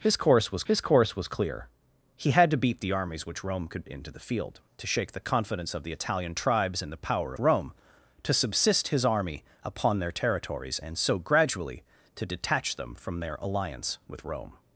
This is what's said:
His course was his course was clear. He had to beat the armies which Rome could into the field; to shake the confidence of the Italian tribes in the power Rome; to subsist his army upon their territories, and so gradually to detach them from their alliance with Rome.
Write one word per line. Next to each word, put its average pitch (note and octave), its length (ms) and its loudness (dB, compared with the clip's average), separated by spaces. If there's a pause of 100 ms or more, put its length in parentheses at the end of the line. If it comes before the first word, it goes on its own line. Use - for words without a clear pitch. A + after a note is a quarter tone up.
His A3 160 4
course B2+ 340 6
was F#2 140 -2
his A3 160 2
course B2 340 6
was F2+ 120 -4
clear. C2+ 420 -4 (480)
He D3+ 140 2
had E3+ 180 8
to D3 80 2
beat A#2+ 240 2
the F#2+ 100 0
armies F2+ 360 -2
which E2+ 160 -8
Rome F#2+ 240 -2
could F2 220 -8
into C#2+ 220 -10
the - 160 -16
field; - 340 -4 (160)
to - 100 -12
shake - 260 -2
the - 140 -10
confidence G#2 460 -2
of D#2 120 -8
the E2 80 -6
Italian F2+ 420 -4
tribes G2 480 0
in D2+ 80 -8
the - 160 -12
power D#2 320 -2
Rome; A2 340 2 (500)
to C#3+ 120 0
subsist - 540 2
his C3+ 140 0
army G2+ 420 0 (200)
upon G#2 340 0
their F2 140 -2
territories, D#2+ 680 -2
and D#2+ 200 -8
so A#2 180 2
gradually F#2 680 0 (320)
to G#2+ 100 -4
detach - 500 -2
them A#1+ 180 -8
from F2 260 -6
their D#2+ 160 -6
alliance G2 600 -4 (120)
with - 160 -12
Rome. C#2 340 -8 (160)